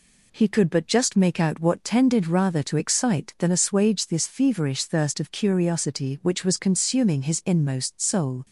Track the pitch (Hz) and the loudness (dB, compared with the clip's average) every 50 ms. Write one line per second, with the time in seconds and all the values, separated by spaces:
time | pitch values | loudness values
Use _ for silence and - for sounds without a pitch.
0 | _ _ _ _ _ _ _ - 220 196 - 220 196 151 - 165 160 - - 233 | _ _ _ _ _ _ _ 0 0 2 4 2 2 2 2 -2 0 2 0 0
1 | 262 - - 196 190 180 - - 165 156 - - 160 170 - - _ - 208 247 | 0 2 2 2 2 2 2 0 -2 -2 -2 0 0 0 0 0 _ -2 2 2
2 | 262 254 247 226 170 165 170 185 190 190 165 151 139 - - 151 - - - - | 4 4 4 2 0 0 0 0 0 0 0 -2 -2 -2 -4 -4 -2 -2 -2 -2
3 | - 247 196 131 - - - _ 180 170 180 170 - - - 196 202 220 208 - | 0 0 0 -2 -4 -8 -6 _ 0 0 0 0 0 0 0 2 2 2 0 -2
4 | - - 175 156 - - - - 269 277 226 - 151 139 135 - - - - 160 | -4 -4 -2 -4 -4 -6 -2 0 0 0 2 0 -2 -2 -2 -4 -6 -2 0 0
5 | 151 147 - - 156 - - - - 202 190 180 175 170 170 156 - 151 - - | 0 0 -2 -6 -8 -8 -4 -2 0 2 2 2 2 0 0 -2 -4 -6 -4 -4
6 | 139 135 135 147 - 180 180 - - 185 175 - - 196 185 - - - - 262 | -6 -6 -6 -2 -2 -2 -2 0 -2 -2 -2 0 0 0 0 0 0 -2 0 2
7 | 247 202 156 139 131 151 165 - _ - 180 170 147 135 135 131 127 - _ - | 2 2 2 0 -2 -2 -4 -4 _ 0 0 2 2 0 -2 -4 -6 -8 _ -6
8 | - - - 196 151 131 127 127 139 _ | -4 -2 0 0 -2 -2 -4 -8 -10 _